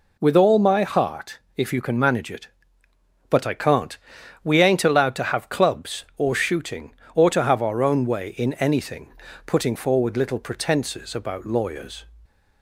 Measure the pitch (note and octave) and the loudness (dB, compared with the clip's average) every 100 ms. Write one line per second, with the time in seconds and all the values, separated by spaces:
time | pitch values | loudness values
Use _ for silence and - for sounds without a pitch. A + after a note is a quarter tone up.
0 | _ _ D3+ D#3+ G3 A3 G3 G3 G3 F3+ | _ _ 4 6 6 6 4 2 2 0
1 | G2+ D#2 - - _ - B2+ C3 B2+ A#2+ | 0 -4 -16 -20 _ -6 -4 -2 -2 2
2 | C3+ A#2+ F2 - - _ _ _ _ _ | 2 0 -4 -14 -18 _ _ _ _ _
3 | _ _ _ C#3 A#2 F#2+ D3+ C#3 D#2+ - | _ _ _ 0 0 -2 0 0 -2 -16
4 | _ - - - D#3 D#3 F3+ F#3 D#3+ C#3+ | _ -20 -20 -10 0 4 4 4 4 2
5 | C3+ B2+ B2+ B2 - - F3+ A#2 - - | 2 -2 -4 -4 -6 2 2 2 -10 -14
6 | - - C#3+ C3 - E3+ - E2+ D2+ _ | -14 -4 -2 -2 -2 -4 -6 -12 -14 _
7 | - - E3+ F3 C3+ B2 A2+ A2 C3+ C#3+ | -4 2 4 4 2 2 0 0 0 2
8 | B2 A2 F#2+ - A#2+ D3 C#3 D3 - D#2 | 0 -2 -6 -4 -4 0 0 0 -4 -14
9 | D#2+ - - - - D#3+ C3 A2 C3 C3 | -18 -20 -20 -20 -2 0 0 -2 0 0
10 | A#2+ A2 C3 B2 - A#2 - D3+ B2 - | 0 -2 -4 -4 -8 -8 -2 -2 -2 -10
11 | - A#2 G#2 F#2+ G#2+ A#2 G2+ D2 C#2 - | -10 -10 -8 -8 -4 -4 -4 -8 -14 -18
12 | - - - _ _ _ | -20 -20 -20 _ _ _